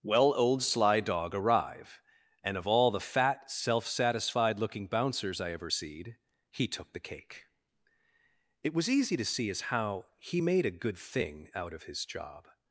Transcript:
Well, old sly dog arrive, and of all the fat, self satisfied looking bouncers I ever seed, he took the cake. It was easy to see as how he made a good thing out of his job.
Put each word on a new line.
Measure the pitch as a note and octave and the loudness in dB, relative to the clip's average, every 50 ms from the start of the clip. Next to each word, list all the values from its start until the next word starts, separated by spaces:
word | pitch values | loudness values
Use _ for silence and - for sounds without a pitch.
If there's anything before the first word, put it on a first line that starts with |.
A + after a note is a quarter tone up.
| - | 0
Well, | G#2+ G#2 A#2 C3+ C#3+ C#3 | 4 6 6 6 6 6
old | B2+ A#2+ B2 C3 C3 B2+ | 6 4 4 4 2 0
sly | - - A#2 G#2+ G#2 G#2 A2 | -2 2 4 6 6 6 4
dog | G#2 G#2+ F#2 E2+ E2+ E2+ G2+ | 2 0 0 0 -2 -2 -4
arrive, | G2 G2 A2+ A#2 G2+ D#2 - - - - - - - _ _ _ _ _ _ _ _ - | 0 2 4 4 4 2 0 -10 -14 -16 -18 -20 -20 _ _ _ _ _ _ _ _ -6
and | G2 G2 | -4 -4
of | F#2+ E2+ | -2 0
all | G2+ A2 A#2+ B2 A#2+ | 4 4 6 6 4
the | G2+ F#2+ | 4 0
fat, | - - - C3 B2+ C3+ C3+ - - - | -6 -2 0 2 2 2 0 -2 -8 -12
self | - - - B2+ A#2 A#2 - | -10 -4 -2 0 0 0 0
satisfied | - - - B2 A#2+ A#2 A2 - - - A#2+ A2+ A2 G#2+ G2+ | -4 -2 0 0 0 0 0 -4 -2 0 2 2 2 2 0
looking | A2+ G#2 - G#2+ G2 | -4 -4 -4 -8 -6
bouncers | F2+ - A2+ B2+ C3+ B2 - - F#2+ F2+ - | -2 -2 0 0 0 -2 -4 -4 -4 -4 -4
I | F#2 F2 | -4 -6
ever | E2+ E2 F2 | -6 -6 -6
seed, | D#2+ - - - D2+ D2+ D#2 F2+ A#2 A#2 _ _ _ _ _ _ _ | -6 -6 -6 -6 -10 -10 -12 -12 -14 -14 _ _ _ _ _ _ _
he | - - B2 | -4 -4 -4
took | - - - - _ - | -4 -4 -10 -12 _ -14
the | - | -14
cake. | - - - D2 - _ - - _ _ _ _ _ _ _ _ _ _ _ _ _ _ _ _ _ _ _ _ _ _ _ _ - | -12 -12 -14 -14 -14 _ -20 -20 _ _ _ _ _ _ _ _ _ _ _ _ _ _ _ _ _ _ _ _ _ _ _ _ -4
It | D#3 D#3+ | 0 0
was | E3 D#3+ | 0 0
easy | A3+ C4 C#4+ B3+ - F#3 | 2 2 2 2 2 0
to | C3 G#2+ | -2 -2
see | - - - A#2+ G#2 | -2 -2 -2 -2 -2
as | F#2 - | -2 -4
how | - - B2+ A#2 A2 G#2 G2 F#2 - _ _ | -4 -2 0 0 0 0 -4 -6 -8 _ _
he | _ - - - | _ -10 -2 -2
made | F3 E3 E3+ F#3 F#3 D3+ | 0 2 2 2 2 2
a | G#2+ | 0
good | F2 F2 - A2+ F#2+ | -4 -2 -4 -4 -4
thing | - - - - C3 - D2+ D2+ D2+ D2+ - - | -4 -12 -6 -2 -2 -2 -2 -6 -14 -16 -10 -8
out | G2 F2 E2+ E2 | -6 -6 -6 -8
of | D#2+ - | -12 -12
his | - C#2+ - - | -10 -10 -10 -10
job. | - - E2+ D#2 D2 D2 D2+ _ - _ _ _ _ | -8 -8 -10 -10 -10 -12 -16 _ -20 _ _ _ _